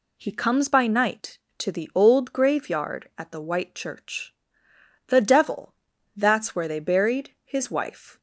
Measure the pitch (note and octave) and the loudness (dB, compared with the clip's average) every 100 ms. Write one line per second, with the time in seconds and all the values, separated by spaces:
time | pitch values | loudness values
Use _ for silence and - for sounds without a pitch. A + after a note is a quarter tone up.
0 | _ _ G#3 - A3+ C4 C#4 C4+ A#3+ A3 | _ _ -10 -4 -2 0 2 2 2 0
1 | A#3 - - - _ _ - E3 D#3+ F#3 | 0 -4 -16 -20 _ _ -8 -6 -4 4
2 | G#3 C4 B3+ - C4 D4 - D#3 D3 - | 6 6 0 0 0 0 -4 -6 -4 -8
3 | - - E3 D#3+ D#3 F3 F#3 - E3 - | -12 -16 -12 -12 -6 -6 -6 -12 -12 -12
4 | - - - _ _ _ _ _ _ _ | -14 -14 -14 _ _ _ _ _ _ _
5 | _ B3+ A3 C4 D#4 - - _ _ _ | _ 2 6 4 4 -6 -12 _ _ _
6 | _ G3+ G#3 A3 A3 F3+ E3 D#3 D#3 F#3 | _ -2 0 2 -2 -6 -4 -6 0 0
7 | G#3+ C4 C#4 _ _ C4+ B3 D#3 - - | 2 -2 -8 _ _ -6 -4 -4 -6 -10
8 | - - | -20 -20